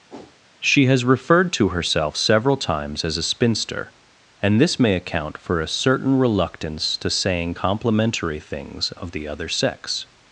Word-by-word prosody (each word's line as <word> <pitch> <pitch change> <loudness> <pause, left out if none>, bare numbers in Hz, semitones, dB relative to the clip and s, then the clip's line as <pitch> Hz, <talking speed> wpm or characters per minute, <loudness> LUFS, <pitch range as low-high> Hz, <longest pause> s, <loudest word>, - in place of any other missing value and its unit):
She 140 - +6
has 130 -1 +3
referred 170 +8 +4
to 105 -9 +2
herself 80 -3 -1
several 115 +5 +3
times 75 - -4
as 80 -1 -1
a 85 - -4
spinster, 110 +8 -1 0.5
and 105 +3 +3
this 155 -1 +3
may 110 -7 +4
account 85 -4 -6
for 90 -3 -3
a 80 - -5
certain 135 +3 +1
reluctance 90 -10 0
to - - -4
saying 85 -3 0
complimentary 105 -3 -1
things - - -6
of 85 - -13
the 75 0 -8
other 75 0 -8
sex. - - -2
100 Hz, 150 wpm, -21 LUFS, 85-125 Hz, 0.5 s, She